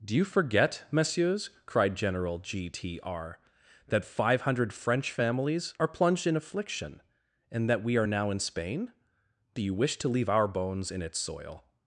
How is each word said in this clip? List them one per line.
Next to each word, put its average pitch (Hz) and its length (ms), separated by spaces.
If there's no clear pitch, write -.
"Do 107 120
you 175 100
forget, 131 640
messieurs," 175 600
cried 101 280
General 90 440
G, 90 320
t, 85 340
r, 85 340
"that 107 160
five 123 360
hundred 123 300
French 127 400
families 135 680
are 160 120
plunged 175 360
in 160 120
affliction, 151 640
and 113 180
that 107 140
we 120 140
are 107 100
now 104 240
in 98 80
Spain? 110 540
Do 117 60
you 98 120
wish 123 220
to - 120
leave 117 220
our 107 160
bones 95 460
in 90 100
its 82 160
soil?" 76 460